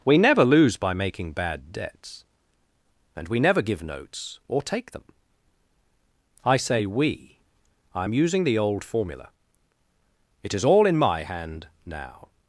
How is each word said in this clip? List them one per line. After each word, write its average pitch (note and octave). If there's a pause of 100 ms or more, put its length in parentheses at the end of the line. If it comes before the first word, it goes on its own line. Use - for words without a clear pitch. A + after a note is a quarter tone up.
We D3
never G#3+
lose C3
by F#2
making F#2
bad D#2+
debts; - (880)
and D#2+
we A2+
never F3+
give G2+
notes, -
or C3+
take A#3+
them. - (1400)
I C3
say A2+
'we' G#2 (560)
I F#2
am A2
using F3
the A#2+
old G#2
formula F2 (1120)
it G2+
is G2+
all G3
in F3
my F2+
hand D#2+ (160)
now." D2 (180)